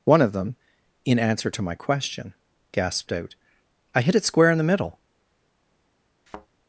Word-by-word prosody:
One 150 Hz, +2 st, +7 dB
of 115 Hz, -7 st, +3 dB
them, 100 Hz, +5 st, -5 dB, 0.5 s
in 125 Hz, -2 st, +3 dB
answer 110 Hz, -2 st, 0 dB
to -, -, -6 dB
my 85 Hz, -3 st, -5 dB
question, 140 Hz, +8 st, -4 dB, 0.4 s
gasped -, -, -3 dB
out, -, -, -6 dB, 0.6 s
"I 130 Hz, -, +4 dB
hit 180 Hz, -, +2 dB
it 215 Hz, -, +4 dB
square 165 Hz, +1 st, +6 dB
in 165 Hz, -, +3 dB
the 160 Hz, -, +1 dB
middle." 195 Hz, +5 st, 0 dB
135 Hz, 155 wpm, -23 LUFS, 110-160 Hz, 0.6 s, One